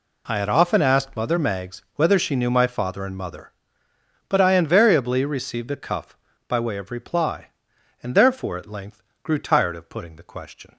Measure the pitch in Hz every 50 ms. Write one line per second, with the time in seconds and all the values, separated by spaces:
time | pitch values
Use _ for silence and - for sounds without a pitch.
0 | _ _ _ _ _ - 117 104 101 98 107 139 175 - - 196 151 131 135 135
1 | - - - - 117 127 165 175 151 113 98 92 92 92 - - _ _ _ -
2 | 151 170 202 190 - - 143 127 123 123 123 123 123 123 - - 98 92 90 98
3 | 98 95 95 95 95 87 80 - - - _ _ _ _ _ _ _ _ _ _
4 | _ _ _ _ _ _ - 190 190 185 190 185 170 139 165 202 233 226 180 143
5 | 120 123 123 131 135 147 151 131 - - - 120 117 127 143 135 - - 95 82
6 | - _ _ _ _ _ _ _ _ _ 123 120 117 117 104 101 95 - 120 120
7 | _ - - 175 165 127 82 - - _ _ _ _ _ _ _ _ _ _ _
8 | - 123 127 185 233 254 254 - - 104 87 90 87 95 104 101 95 104 - _
9 | _ _ _ _ _ - 156 147 - - 160 139 101 87 82 82 - _ - 107
10 | 90 82 82 80 - - - 90 80 - - _ - - _